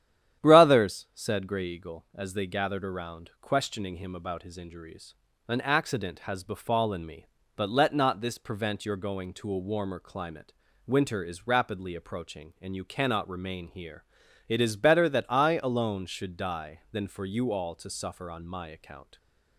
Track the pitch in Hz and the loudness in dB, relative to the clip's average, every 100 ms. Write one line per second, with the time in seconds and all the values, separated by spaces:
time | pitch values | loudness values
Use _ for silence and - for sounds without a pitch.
0 | _ _ _ _ 151 156 160 131 98 - | _ _ _ _ 10 12 12 10 8 -2
1 | - - - 104 95 98 90 87 87 82 | -14 -8 -2 -2 -2 -4 -4 -6 -10 -14
2 | _ - 98 98 95 101 98 98 95 90 | _ -10 -6 -4 -4 -2 -2 -2 -4 -6
3 | 85 82 87 _ - 139 - - 95 87 | -8 -12 -16 _ -2 0 0 -6 -8 -8
4 | 92 92 90 85 90 90 87 85 80 87 | -10 -8 -6 -8 -10 -14 -14 -14 -16 -18
5 | - _ _ _ - 120 135 151 - 123 | -20 _ _ _ -6 -4 0 0 0 -4
6 | 95 87 - 95 92 98 - 117 110 95 | -4 -8 -8 -8 -8 -10 0 2 2 -2
7 | 82 73 - _ _ - 101 123 151 147 | -8 -14 -20 _ _ -6 0 4 4 4
8 | 131 98 120 - - 104 107 104 107 101 | 2 0 -6 -8 -10 -4 -4 -4 -4 -4
9 | 101 95 92 92 104 95 92 107 98 90 | -4 -6 -8 -8 -4 -4 -2 -4 -4 -8
10 | - 101 85 76 - _ _ _ - 135 | -10 -10 -8 -10 -18 _ _ _ 0 2
11 | 143 104 85 90 - 123 - 95 92 85 | 2 -2 -6 -8 0 0 0 -6 -8 -10
12 | - 92 82 - 78 _ 95 95 92 - | -8 -10 -10 -14 -18 _ -8 -8 -8 -4
13 | 135 107 90 92 92 92 85 90 82 76 | 0 0 -2 -8 -6 -8 -10 -12 -14 -16
14 | _ _ _ _ - 113 120 104 143 165 | _ _ _ _ -4 2 2 4 6 6
15 | 170 131 - 127 151 165 131 117 113 98 | 6 2 2 2 4 2 0 0 0 -2
16 | 92 - 98 87 92 82 76 80 _ 110 | -6 -8 -8 -4 -4 -4 -8 -16 _ -6
17 | 98 - 98 107 123 101 85 82 95 - | -6 -6 -4 -2 0 -2 -4 -8 -12 -8
18 | 92 - 87 82 85 90 82 78 - 71 | -8 -8 -12 -10 -10 -10 -10 -14 -18 -18
19 | - - _ _ _ | -18 -20 _ _ _